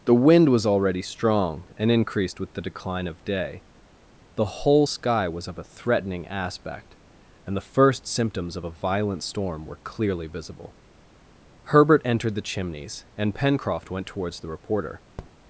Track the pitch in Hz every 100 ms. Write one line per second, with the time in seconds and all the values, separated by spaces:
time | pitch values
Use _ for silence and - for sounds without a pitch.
0 | - 120 139 170 156 120 104 101 98 92
1 | - - 113 107 90 78 87 - 110 117
2 | 110 107 92 - 92 - 87 - 98 92
3 | 90 80 - 98 76 78 - - - _
4 | - - - - 104 - 143 147 143 -
5 | 120 113 90 85 85 87 - - 120 -
6 | 95 87 80 98 92 - 80 73 - -
7 | - - - - - 95 - - 135 123
8 | - - 113 101 87 87 85 82 95 101
9 | 104 90 - 107 95 78 80 87 - -
10 | 107 90 80 85 - 87 - - - -
11 | - _ - - - - - 147 151 151
12 | 127 117 113 104 - - 90 76 71 -
13 | - - 107 - 139 139 - 82 - 92
14 | 98 104 87 - 82 78 - 104 71 -
15 | - - - -